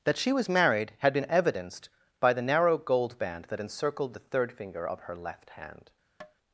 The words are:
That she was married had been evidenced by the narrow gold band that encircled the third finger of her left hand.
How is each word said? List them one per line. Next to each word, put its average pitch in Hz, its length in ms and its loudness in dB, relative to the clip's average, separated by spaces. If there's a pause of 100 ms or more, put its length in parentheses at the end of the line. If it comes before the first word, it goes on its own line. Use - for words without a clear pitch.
That 147 140 2
she 254 160 0
was 254 160 0
married 139 500 4
had 139 140 4
been 135 160 -2
evidenced 151 600 0 (300)
by 123 140 4
the 123 80 -2
narrow 160 380 2
gold 123 400 0
band 85 300 -6
that 104 100 -4
encircled 131 560 -4
the - 100 -14
third 123 260 -2
finger 85 360 -8
of 90 160 -6
her 87 160 -10
left 87 320 -12
hand. - 420 -18 (640)